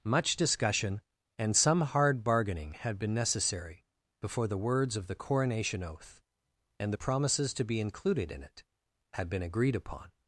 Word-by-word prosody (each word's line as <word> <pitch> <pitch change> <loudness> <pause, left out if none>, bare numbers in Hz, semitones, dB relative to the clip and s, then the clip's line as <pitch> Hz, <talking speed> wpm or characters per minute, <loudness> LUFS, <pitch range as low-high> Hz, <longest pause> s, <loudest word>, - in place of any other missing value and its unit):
Much 130 +11 +3
discussion 105 - +1 0.4
and 110 -1 +1
some 160 +3 +7
hard 145 -4 +3
bargaining 100 -10 0
had 110 +4 -6
been 110 +1 -3
necessary 95 -7 0 0.4
before 115 -2 -2
the 105 -2 -3
words 125 +3 0
of 105 -4 -5
the 95 - -6
coronation 120 -9 -1
oath, 80 -3 -13 0.6
and 105 0 -3
the 105 - -2
promises 135 +2 +1
to 130 - -1
be 115 -1 -2
included 150 - -2
in 70 - -12
it, 70 - -19 0.5
had 90 -3 -6
been 95 -1 -3
agreed 115 +10 +1
upon. - - -11
110 Hz, 165 wpm, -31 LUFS, 100-130 Hz, 0.6 s, some